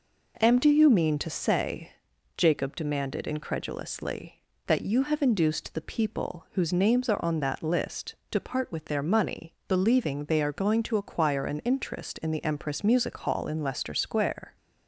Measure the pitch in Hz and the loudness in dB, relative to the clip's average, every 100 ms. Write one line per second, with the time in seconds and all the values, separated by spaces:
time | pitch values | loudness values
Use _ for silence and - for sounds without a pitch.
0 | _ _ _ - 233 247 294 294 302 202 | _ _ _ 2 4 6 6 8 8 8
1 | 160 151 160 - - 165 71 - 165 _ | 4 2 -2 -2 0 0 0 -6 -12 _
2 | _ _ _ - 170 151 139 - 147 143 | _ _ _ 2 2 2 -2 -4 -4 -2
3 | 139 - - 151 - 131 - - - - | -4 -4 -4 -6 -4 -6 -4 -8 -8 -8
4 | - 55 170 _ _ _ - 156 180 233 | -6 -6 -10 _ _ _ -2 -2 2 -2
5 | 269 302 262 202 156 156 - - - - | 0 0 0 2 0 0 -8 -10 -8 -4
6 | 220 - - 170 - - 165 175 202 247 | -4 -4 -6 -8 -6 -2 0 2 4 2
7 | 247 208 170 160 139 - 156 165 - - | 2 -2 0 0 -2 -2 -2 -2 -2 -8
8 | - - _ 202 - 262 254 160 - 147 | -14 -18 _ -6 -2 -4 -4 -8 -4 -4
9 | 147 220 - - - _ _ 185 196 254 | 0 0 0 -6 -14 _ _ 0 4 2
10 | 156 139 147 156 147 143 196 226 220 214 | 0 -4 0 0 0 0 0 0 0 -2
11 | - - 156 139 143 147 240 262 - - | -2 0 0 0 -2 -2 -2 -2 -2 -8
12 | - - 160 156 - 147 - 147 202 247 | -10 -6 -4 -2 -2 -4 -6 -2 2 2
13 | - - - - - 156 143 127 - - | 0 -4 -4 -2 -2 -2 -4 -4 -6 -6
14 | - 220 180 - - _ _ _ | -2 0 -2 -4 -14 _ _ _